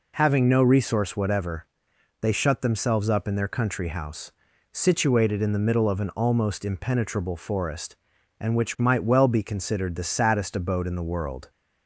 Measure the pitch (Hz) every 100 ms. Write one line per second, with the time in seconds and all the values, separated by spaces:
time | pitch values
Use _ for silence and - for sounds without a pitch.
0 | _ - 151 139 123 131 127 135 - 110
1 | 101 - 98 101 87 82 _ _ _ _
2 | _ _ 110 104 147 131 123 110 123 110
3 | 104 104 104 101 101 - 110 - 87 85
4 | 76 73 - _ _ _ _ - - 170
5 | 147 120 110 104 104 104 107 117 110 95
6 | 98 - 120 120 107 - 101 95 - 123
7 | 107 107 90 85 - 101 85 76 - -
8 | _ _ _ _ 113 117 113 - 120 127
9 | 101 127 135 113 - 104 - 101 92 85
10 | 87 - 113 104 95 101 90 92 90 87
11 | 82 85 73 65 - _ _ _